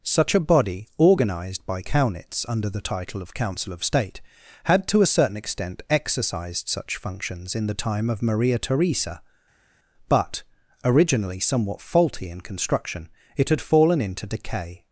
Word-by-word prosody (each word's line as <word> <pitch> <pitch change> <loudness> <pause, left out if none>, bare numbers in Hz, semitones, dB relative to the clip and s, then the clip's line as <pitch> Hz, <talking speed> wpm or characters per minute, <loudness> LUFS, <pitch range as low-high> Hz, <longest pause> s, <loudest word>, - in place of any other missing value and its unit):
Such 155 - +3
a 200 - +6
body, 125 - +2
organised 95 - +3
by 95 -1 -5
Kaunitz 120 -6 -1
under 110 -3 -2
the 100 0 -7
title 90 +2 -6
of 90 - -16
Council 95 -4 -4
of 85 +1 -13
State, 95 - 0 0.4
had 190 +3 +4
to 210 0 +5
a 200 - +7
certain 140 - +3
extent 95 -3 -6
exercised 100 - -1
such - - -3
functions 95 -1 -7
in 110 -1 -2
the 105 - -2
time 110 +2 -2
of 115 -2 -3
Maria 120 +2 +2
Theresa, 150 +6 0 0.9
but, - - +1 0.4
originally 125 - +3
somewhat 105 -3 0
faulty 165 - +1
in 90 +1 -12
construction, 90 -2 -3 0.3
it 135 - +2
had 155 - +2
fallen 155 -1 +5
into 95 0 -6
decay. 90 -5 -7
105 Hz, 155 wpm, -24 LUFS, 95-140 Hz, 0.9 s, a